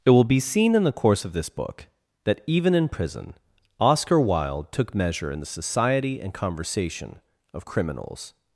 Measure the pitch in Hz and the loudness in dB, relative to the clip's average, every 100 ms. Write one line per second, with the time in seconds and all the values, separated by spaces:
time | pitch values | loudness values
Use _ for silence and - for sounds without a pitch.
0 | - 123 120 131 - 208 226 226 175 - | 6 6 6 2 0 2 4 4 2 2
1 | 113 101 92 85 - - 60 - - _ | 2 2 0 -6 -6 -8 -10 -10 -20 _
2 | _ _ - 104 - 165 175 175 160 - | _ _ -2 -2 0 0 2 2 0 -2
3 | 80 - 50 - _ _ _ _ 117 151 | -6 -6 -14 -16 _ _ _ _ 4 4
4 | - 165 113 85 71 71 76 - 123 104 | 2 2 4 2 0 -6 -6 -4 -2 0
5 | 90 85 76 73 73 - - 120 120 135 | -2 -2 -6 -6 -8 -10 -4 -2 0 0
6 | 135 135 92 - 98 82 85 - 87 - | -2 -6 -10 -6 -6 -4 -6 -4 -4 -6
7 | 57 - _ _ _ 85 - - 82 65 | -14 -16 _ _ _ -16 -6 -4 -4 -6
8 | - - - _ _ | -10 -14 -16 _ _